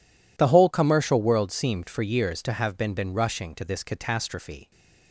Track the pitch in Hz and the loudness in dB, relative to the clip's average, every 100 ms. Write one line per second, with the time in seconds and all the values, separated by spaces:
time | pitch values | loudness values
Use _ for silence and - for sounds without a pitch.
0 | _ _ _ - 139 170 180 - 147 156 | _ _ _ 0 6 8 6 4 2 2
1 | - 127 107 113 95 - 135 95 - - | 2 0 4 2 0 -4 -4 -4 -6 -6
2 | 104 120 98 82 - 110 113 92 110 98 | -2 -2 -2 -4 -6 -4 -4 -2 -4 -2
3 | 95 95 113 - 87 - 90 95 - - | -4 -2 -2 -4 -10 -10 -6 -6 -6 -8
4 | - 113 - - - 71 - _ _ _ | -4 -4 -4 -10 -12 -16 -18 _ _ _
5 | _ | _